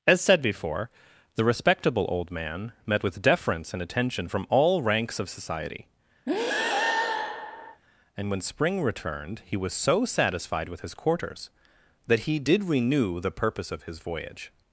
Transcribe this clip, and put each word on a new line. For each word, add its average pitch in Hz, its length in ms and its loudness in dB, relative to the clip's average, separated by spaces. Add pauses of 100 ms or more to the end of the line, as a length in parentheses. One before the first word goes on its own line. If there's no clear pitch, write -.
As 180 140 6
said 180 200 6
before, 101 480 -2 (460)
the 113 100 2
respectable 120 640 2
old 87 220 -2
man 85 420 -6 (120)
met 107 200 2
with 98 180 -2
deference 101 520 2
and 90 100 -4
attention 123 460 -2
from 95 200 -2
all 160 320 4
ranks 113 380 0
of 98 100 -4
society; - 580 -8 (2250)
and 101 140 -4
when 95 100 -2
spring 185 400 -2
returned, 85 640 -4
he - 120 -4
was 92 160 -2
so 190 320 2
satisfied 87 640 0
with 87 120 -10
his - 140 -10
quarters, - 540 -2 (580)
that 117 140 6
he 156 180 0
did 160 240 4
renew 127 580 2
the 90 100 -2
purpose - 400 -2
of 82 120 -6
his 80 160 -10
voyage. - 520 -8 (220)